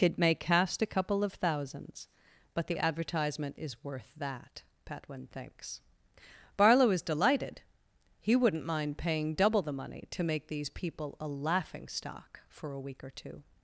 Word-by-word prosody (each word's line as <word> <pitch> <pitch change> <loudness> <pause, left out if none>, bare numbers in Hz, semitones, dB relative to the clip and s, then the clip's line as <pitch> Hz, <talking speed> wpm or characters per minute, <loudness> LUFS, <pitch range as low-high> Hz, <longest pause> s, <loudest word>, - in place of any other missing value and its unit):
'It 175 -2 +4
may 165 -2 +6
cast 175 +4 +3
a 220 - +3
couple 200 +1 0
of 200 -2 -1
thousands, 150 -6 -4 0.5
but 170 - -1
the 170 - -3
advertisement 155 -3 -1
is 140 -7 -8
worth 130 -5 -9
that, 140 -4 -8 0.2
Patwin 65 - -11
thinks. - - -10 0.8
Barlow 235 +5 +9
is 185 -4 +1
delighted; 200 - +2 0.6
he 225 - +4
wouldn't 230 -11 +3
mind 155 -2 -2
paying 155 -1 -1
double 210 +3 +5
the 150 -4 -5
money 135 -1 -8
to 175 - -3
make 155 -2 -1
these 150 -2 -4
people 155 -4 -7
a 155 - -5
laughing 155 +5 -2
stock - - -8
for 150 - -10
a 135 - -7
week 135 -1 -10
or 135 - -9
two. 75 - -13
160 Hz, 165 wpm, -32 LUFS, 145-185 Hz, 0.8 s, Barlow